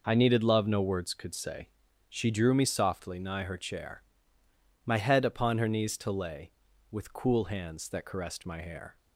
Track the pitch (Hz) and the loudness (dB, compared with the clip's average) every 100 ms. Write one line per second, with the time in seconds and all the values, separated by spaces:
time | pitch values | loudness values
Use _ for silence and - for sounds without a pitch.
0 | - 113 123 120 113 113 104 101 98 92 | 2 4 6 6 6 4 4 2 2 0
1 | 87 - 92 - - 73 - _ _ _ | -4 -10 -10 -8 -8 -10 -14 _ _ _
2 | _ - 117 107 120 131 135 - 98 - | _ -2 0 4 4 4 2 2 0 0
3 | - 90 95 98 95 90 - 87 76 78 | -10 -8 -6 -6 -6 -8 -8 -8 -10 -16
4 | _ _ _ _ _ _ _ _ - 110 | _ _ _ _ _ _ _ _ -2 0
5 | 107 139 127 - 120 113 113 110 107 - | 4 4 4 0 0 2 0 0 -2 -4
6 | - 98 87 73 92 _ _ _ _ 107 | -4 -4 -4 -8 -16 _ _ _ _ -10
7 | - - 131 120 95 101 85 80 - 92 | -10 -2 2 2 2 -6 -6 -10 -8 -10
8 | - 95 85 - 90 82 82 80 - _ | -8 -8 -8 -10 -10 -10 -10 -12 -14 _
9 | _ | _